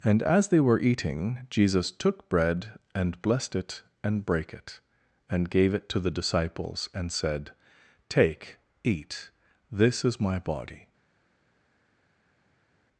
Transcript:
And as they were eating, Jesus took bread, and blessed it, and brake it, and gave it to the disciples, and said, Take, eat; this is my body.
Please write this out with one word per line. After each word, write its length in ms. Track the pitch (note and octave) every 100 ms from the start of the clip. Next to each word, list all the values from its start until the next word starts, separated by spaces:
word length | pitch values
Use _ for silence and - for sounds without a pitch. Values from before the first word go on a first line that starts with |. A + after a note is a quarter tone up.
And 200 | A2+ G#2+
as 240 | - F#3 -
they 120 | E3+
were 200 | C3+ A2+
eating, 640 | B2 B2 D#2+ C#2+ G2 B2 B2+
Jesus 420 | - G2+ F#2+ F2
took 360 | - G3 G3 _
bread, 440 | F2 E2 F2 G#2+ - _
and 260 | G2 F2+ E2+
blessed 340 | G#2+ C3 -
it, 280 | F#2 - - _ _
and 220 | G#2+ G#2+
brake 280 | G#2 E2+ E2
it, 260 | - - - _ _ _ _ _
and 200 | F2+ F2
gave 240 | F#2+ F#2+
it 140 | G2 -
to 100 | G2+
the 120 | F2+
disciples, 760 | E2+ - F2 E2 - E2+ E2+ -
and 180 | G2 F2
said, 400 | - D#2 D2+ D2 _ _ _ _ _ _
Take, 480 | D3 F2 D#2 - - _ _
eat; 460 | B2+ E2+ - - - _ _ _ _
this 320 | G2+ A2+ B2
is 160 | B2+ -
my 200 | G2 F#2
body. 480 | F2 C#2+ A#1+ D#2 - _ _ _ _ _ _ _ _ _ _ _ _ _ _ _ _ _ _ _ _